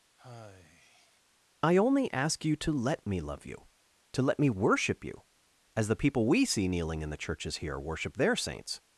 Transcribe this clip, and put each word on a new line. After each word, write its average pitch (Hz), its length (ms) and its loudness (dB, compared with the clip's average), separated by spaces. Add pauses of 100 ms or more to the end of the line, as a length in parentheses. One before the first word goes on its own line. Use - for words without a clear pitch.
(1600)
I 170 160 4
only 262 360 4
ask 147 320 -2
you 156 100 2
to 156 180 -2
let 135 320 -2
me 98 140 0
love 73 260 -6
you, - 200 -14 (480)
to 127 100 0
let 139 160 2
me 147 100 4
worship 120 540 2
you, - 220 -14 (500)
as 107 140 0
the 110 80 2
people 135 280 2
we 139 200 4
see 95 240 0
kneeling 80 340 -2
in 76 80 -6
the 76 60 -6
churches - 400 -8
here 69 200 -6
worship 78 400 -8
their 185 200 0
saints. - 440 -8 (160)